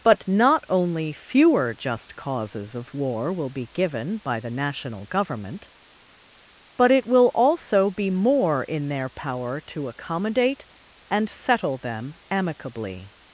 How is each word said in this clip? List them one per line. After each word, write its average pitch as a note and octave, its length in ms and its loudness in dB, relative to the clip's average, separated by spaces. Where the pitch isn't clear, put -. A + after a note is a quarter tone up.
But A3 240 6
not A#3 400 4
only E3+ 460 0
fewer A#3+ 640 4
just - 400 -6
causes A2 600 -6
of B2 180 -10
war C3+ 380 -2
will D#3+ 200 -4
be C3+ 220 -8
given D#3+ 440 -2
by B2+ 220 -4
the A2+ 100 -8
national B2 560 -6
government, C#3 640 -6
but B3 160 6
it C4 140 6
will B3 300 6
also A3+ 560 2
be G3 180 -4
more F#3 540 2
in D3 260 -4
their C3+ 200 -4
power B2+ 520 -6
to C#3+ 280 -8
accommodate A3 800 -2
and G#3 180 0
settle E3+ 500 -2
them A#2+ 380 -6
amicably. A2+ 800 -6